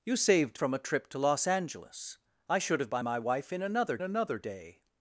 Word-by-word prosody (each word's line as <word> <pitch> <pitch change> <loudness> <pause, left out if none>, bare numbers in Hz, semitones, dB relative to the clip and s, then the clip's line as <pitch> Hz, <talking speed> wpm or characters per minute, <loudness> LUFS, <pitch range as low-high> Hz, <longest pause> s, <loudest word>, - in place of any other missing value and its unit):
You 245 +3 0
saved 190 - +4
from 135 - -1
a 135 - 0
trip 145 +1 -2
to - - -9
Los 145 +1 +3
Angeles. 185 -4 -3 0.3
I - - +3
should 180 -5 +1
have 140 - -2
by 125 +2 -2
my 120 -1 -2
wife 125 +6 -2
in 180 +1 -4
another 225 +4 0
another 210 +4 -2
day." 90 -3 -12
150 Hz, 215 wpm, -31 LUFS, 130-195 Hz, 0.3 s, saved